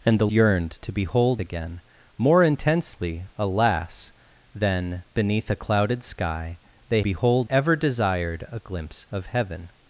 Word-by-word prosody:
And 115 Hz, -1 st, +6 dB
the 105 Hz, 0 st, +3 dB
yearned 95 Hz, -7 st, +3 dB
to -, -, -7 dB
behold 120 Hz, +5 st, +1 dB
again, 85 Hz, -1 st, -7 dB, 0.4 s
more 155 Hz, +10 st, +6 dB
intensely, 150 Hz, -, 0 dB
alas! 100 Hz, -4 st, 0 dB, 0.4 s
than, 90 Hz, -4 st, -2 dB
beneath 110 Hz, 0 st, 0 dB
a -, -, +1 dB
clouded 105 Hz, +4 st, 0 dB
sky, 80 Hz, -4 st, -4 dB, 0.3 s
they 110 Hz, -2 st, +3 dB
behold 115 Hz, +5 st, +1 dB
ever 135 Hz, +5 st, +4 dB
desired 95 Hz, -, -1 dB
a 115 Hz, -, -8 dB
glimpse 85 Hz, -6 st, -7 dB
of 95 Hz, -3 st, -6 dB
heaven. 90 Hz, -6 st, -4 dB
105 Hz, 135 wpm, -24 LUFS, 90-120 Hz, 0.4 s, And